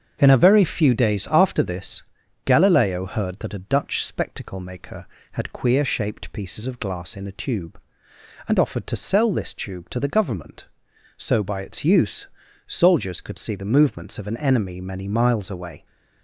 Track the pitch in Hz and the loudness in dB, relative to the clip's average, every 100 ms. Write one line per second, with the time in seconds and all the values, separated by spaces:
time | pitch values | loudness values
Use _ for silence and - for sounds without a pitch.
0 | _ - 139 131 175 214 180 - 147 120 | _ 4 6 8 8 6 4 2 2 4
1 | 113 104 - 156 190 - 95 90 - - | 2 0 2 4 4 2 -2 -2 -2 -2
2 | - _ _ _ - 127 196 160 104 90 | -6 _ _ _ 2 4 6 4 2 -2
3 | 92 110 92 98 101 101 95 139 - - | -4 -4 -4 -4 -8 -8 -2 -2 0 -4
4 | - - - - - 95 90 92 - - | -2 -4 -6 -6 -8 -8 -8 -12 -12 -12
5 | 82 - _ - - - 123 131 143 - | -14 -20 _ -6 -6 -2 2 2 0 -2
6 | 107 - - 107 95 - 117 123 101 90 | -4 -4 -10 -8 -6 -4 -4 -4 -6 -6
7 | 87 98 98 - - 110 82 - _ _ | -6 -8 -8 -8 -4 -4 -4 -14 _ _
8 | _ _ - - - 208 151 - - 113 | _ _ -20 -18 -2 0 2 -2 -4 -2
9 | - 202 233 131 90 - - 90 - 123 | 0 2 2 0 -4 -8 -8 -8 -8 -4
10 | 143 214 175 95 - - - _ _ _ | 0 0 0 -4 -6 -18 -20 _ _ _
11 | _ - - 113 101 98 98 - 147 196 | _ -6 0 0 0 -6 -6 -2 2 4
12 | 104 - - - _ _ _ - 175 165 | 2 -4 -10 -20 _ _ _ 2 4 4
13 | 95 90 - 101 - 98 98 135 151 - | 0 -8 -8 -6 -4 -4 2 4 4 0
14 | - - 101 110 143 127 95 90 92 95 | -8 -6 -4 -2 0 0 0 -6 -6 -6
15 | 98 107 123 113 95 92 87 78 _ _ | -4 0 2 0 -4 -8 -8 -12 _ _
16 | _ _ | _ _